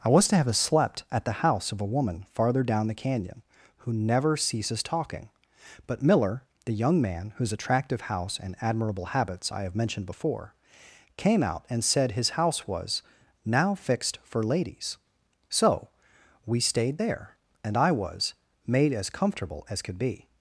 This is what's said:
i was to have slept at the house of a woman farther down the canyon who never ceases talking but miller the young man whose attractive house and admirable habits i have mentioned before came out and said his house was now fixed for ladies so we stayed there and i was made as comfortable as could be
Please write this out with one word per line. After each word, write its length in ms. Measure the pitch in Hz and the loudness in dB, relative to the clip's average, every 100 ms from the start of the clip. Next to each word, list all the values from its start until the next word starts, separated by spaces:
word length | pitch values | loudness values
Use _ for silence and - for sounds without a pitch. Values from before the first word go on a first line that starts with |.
i 60 | 117 | 8
was 180 | 151 - | 6 8
to 80 | 190 | 4
have 180 | 127 | 4
slept 480 | 107 - 156 - - - | 0 2 2 2 -2 -4
at 140 | 123 | -4
the 180 | - - | -2 0
house 280 | 165 104 - | 2 2 -2
of 80 | 101 | -6
a 120 | 101 | -2
woman 340 | 127 117 87 95 | -2 -2 -4 -8
farther 300 | - 117 127 | 0 2 2
down 240 | 120 107 110 | 2 0 0
the 80 | |
canyon 480 | 107 135 127 90 - _ _ - _ | -2 -4 -4 -6 -12 _ _ -20 _
who 140 | - | -4
never 420 | 113 110 123 151 | -2 2 2 2
ceases 460 | 151 - 113 - 113 | 0 -2 -4 -4 -4
talking 480 | - 165 156 - 104 _ _ _ - - | -2 -4 -4 -10 -14 _ _ _ -20 -20
but 160 | - 123 | -8 0
miller 420 | 143 190 101 123 _ _ | 4 6 4 -2 _ _
the 80 | - | -6
young 280 | 107 120 175 | 0 2 2
man 320 | 104 85 104 - | 2 -2 -8 -4
whose 160 | 117 | -4
attractive 500 | 110 - 127 - 127 | -2 0 0 2 -6
house 380 | - 98 90 - | -2 -4 -4 -6
and 160 | 95 87 | -8 -4
admirable 440 | 113 113 110 98 87 | -2 0 -2 -4 -2
habits 460 | 135 95 90 - | -2 -2 -4 -8
i 120 | 101 | -6
have 120 | 95 | -4
mentioned 320 | 98 113 - 95 | -2 -2 -4 -8
before 480 | - 160 113 - _ _ - - - _ - | -4 -4 -4 -10 _ _ -20 -20 -20 _ -2
came 260 | 190 220 | 2 4
out 220 | 107 82 - | 2 -2 -4
and 140 | 117 | -2
said 300 | 113 143 127 | 2 2 2
his 180 | 104 117 | 0 0
house 380 | - 165 - - | 2 0 -2 -6
was 340 | 87 87 - _ _ _ _ | -6 -4 -6 _ _ _ _
now 300 | 113 123 185 | 0 2 2
fixed 460 | 196 - 120 - - | -2 -2 -2 -2 -8
for 220 | _ 113 | _ -2
ladies 540 | 110 160 156 - - - _ _ _ _ _ | 0 0 -2 -6 -10 -10 _ _ _ _ _
so 400 | - 220 110 - _ _ _ _ _ - | 2 4 2 -4 _ _ _ _ _ -4
we 140 | 120 | 0
stayed 400 | - - 120 156 | 0 0 0 0
there 380 | 220 - - _ _ _ | -4 -4 -8 _ _ _
and 100 | 107 | -2
i 160 | 107 160 | 4 4
was 440 | 139 87 92 - - _ _ - | 2 -2 -4 -6 -6 _ _ 0
made 260 | 127 147 | 2 4
as 160 | 113 95 | 0 -6
comfortable 560 | - 202 - 85 76 - | -2 -2 -2 -8 -8 -8
as 100 | 101 | -8
could 160 | - 92 | -6 -4
be 300 | 123 - _ _ | -4 -4 _ _